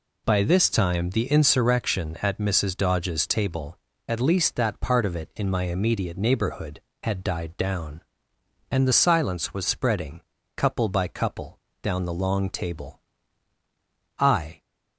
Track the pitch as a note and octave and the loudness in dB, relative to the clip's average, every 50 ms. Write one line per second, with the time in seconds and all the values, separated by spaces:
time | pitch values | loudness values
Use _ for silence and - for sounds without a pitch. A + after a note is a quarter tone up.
0 | _ _ _ _ _ - G#2+ G2+ G2+ A#2+ F3 F#3+ - - - - G2 F2+ F2 F2 | _ _ _ _ _ 2 2 4 4 4 4 4 4 2 2 2 2 2 2 0
1 | E2+ F2+ F#2+ A2+ A#2+ - D3 D3+ D3 - - C3 A#2 A#2+ B2 B2 - - - G2 | 0 0 0 -2 0 4 4 4 4 4 2 2 2 2 2 2 0 -2 -2 -2
2 | E2 D#2 D#2+ - - G2+ G2 - G#2 G#2 G2 - - F#2+ F#2 - G2 F#2 F#2 F2+ | -2 -4 -4 -2 -2 -2 0 0 0 2 2 2 0 0 -2 0 0 2 2 2
3 | E2+ F2+ E2 D2+ - - - A2+ G#2 F#2+ E2 E2+ D2 D2 - _ _ _ _ _ | 0 -2 -2 -2 -2 -2 -2 -2 -2 -2 -2 -6 -8 -8 -12 _ _ _ _ _
4 | _ - A#2 A2 B2 D3 F3 F#3 D#3+ - _ - A#2 G#2+ - - - - B2+ B2 | _ -6 -2 0 2 2 2 2 0 -2 _ 0 0 0 0 -2 0 2 2 2
5 | A2 G2 E2+ E2 D#2+ - _ - G2+ G2 F#2+ F2+ F2+ F2 F2 F#2 G#2 A#2 A#2 G2+ | 2 0 -2 -4 -6 -8 _ -2 0 0 2 0 0 0 0 0 2 0 0 0
6 | F#2 E2+ E2+ F2+ G2+ A#2+ C3 A2 G#2+ D#2+ - - E2 D2 D2 - _ _ _ _ | -2 -6 -4 -2 0 0 2 2 0 -2 -2 -4 -10 -10 -10 -14 _ _ _ _
7 | - A2+ G2+ F#2 - G2 F2 E2 E2 E2 E2 - F#2+ F#2+ F#2+ F2+ E2 D2 D2+ D#2+ | -4 -4 -4 -2 -2 -4 -2 -2 -4 -8 -4 -2 -2 -2 0 -2 -4 -6 -10 -12
8 | _ _ _ _ _ _ _ _ _ _ _ _ _ _ C3 C3 C3+ C3 B2 - | _ _ _ _ _ _ _ _ _ _ _ _ _ _ 0 2 2 2 2 2
9 | - F3 E3+ E3 C#3+ G2+ F2+ F2 - - - G2 F#2 - - - - B2 A2 F#2 | 2 2 2 2 2 -2 -2 -4 -6 -6 -6 -6 -4 -4 -4 -2 0 0 0 0
10 | F2+ D2 D#2 E2+ _ _ _ _ _ _ _ - - C3+ - - A#2 G2 F#2+ G2 | -2 -8 -10 -14 _ _ _ _ _ _ _ 0 0 0 2 0 -2 2 2 0
11 | F2+ F2+ _ - A#2 G#2+ - - D2+ D2+ - _ _ _ _ _ - G#2+ F#2 F#2 | -2 -2 _ -2 -4 -2 -2 -6 -12 -12 -14 _ _ _ _ _ -4 -2 0 0
12 | F2+ F2 E2+ F2 F#2 F#2 G2 G2 G2 F#2 - - - F2 E2+ D#2+ - D#2+ - _ | -2 -2 -2 0 0 0 2 0 0 -2 -4 -4 -6 -6 -6 -6 -10 -12 -12 _
13 | _ _ _ _ _ _ _ _ _ _ _ _ _ _ _ _ _ _ _ _ | _ _ _ _ _ _ _ _ _ _ _ _ _ _ _ _ _ _ _ _
14 | _ _ _ - C#3+ C#3 B2 F2+ D2 D#2 E2 _ _ _ _ _ _ _ _ | _ _ _ 0 2 2 2 2 -2 -8 -14 _ _ _ _ _ _ _ _